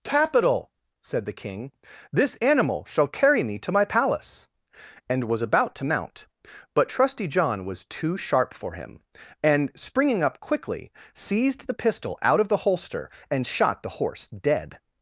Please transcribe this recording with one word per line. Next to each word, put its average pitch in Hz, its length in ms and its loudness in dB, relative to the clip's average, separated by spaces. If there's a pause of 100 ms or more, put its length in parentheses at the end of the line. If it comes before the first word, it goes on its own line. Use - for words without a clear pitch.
"Capital!" 240 680 2 (280)
said 113 260 -4
the 104 60 -6
King; 104 400 -10 (400)
"this 214 260 2
animal 220 480 2
shall 147 220 2
carry - 360 2
me 107 160 -6
to - 120 -6
my 202 140 4
palace," - 600 -2 (600)
and 127 180 0
was 113 180 0
about 175 320 0
to - 80 -8
mount, 135 420 -4 (480)
but 143 160 4
Trusty 247 400 0
John 131 380 0
was 92 180 -8
too 165 320 -4
sharp 131 380 0
for 87 220 -8
him, - 260 -14 (420)
and, 147 320 4
springing 254 480 0
up - 160 0
quickly, - 500 -4 (240)
seized 254 540 0
the 254 60 -4
pistol - 480 -2
out 143 180 4
of 208 80 2
the 196 120 2
holster 170 520 -2 (180)
and 131 160 0
shot - 380 0
the 104 60 -10
horse - 400 -4
dead. 101 500 -2 (240)